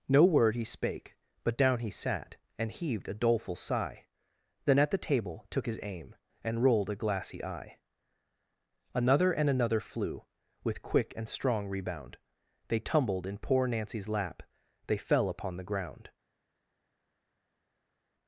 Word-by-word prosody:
No 140 +3 +8
word 145 - +6
he 115 -1 -2
spake, - - -4 0.3
but 120 0 0
down 130 -3 +5
he 115 -3 -4
sat, - - -3 0.2
And 115 0 -2
heaved 130 - -4
a - - -3
doleful 115 -4 +1
sigh, - - -2 0.6
Then 140 0 +6
at 145 +4 +4
the 195 - +3
table 110 - -2
took - - -2
his 115 -1 -3
aim 95 -5 -8 0.3
And 115 +1 -1
rolled 110 -7 +5
a 105 - -1
glassy 100 -2 -2
eye. - - -8 1.2
Another 135 +9 +5
and 150 -4 +2
another 120 -4 +3
flew, - - -5 0.4
With - - -2
quick - - +1
and 110 0 -6
strong 110 -6 0
rebound, 95 -9 -6 0.5
They 115 - +1
tumbled 100 - +1
in 100 +1 -5
poor 130 +3 +2
Nancy's 110 -3 -3
lap, 100 -6 -3 0.4
They - - +2
fell - - +2
upon 90 -2 -5
the 95 - -8
ground. 100 -3 -5
115 Hz, 150 wpm, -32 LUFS, 100-130 Hz, 1.2 s, No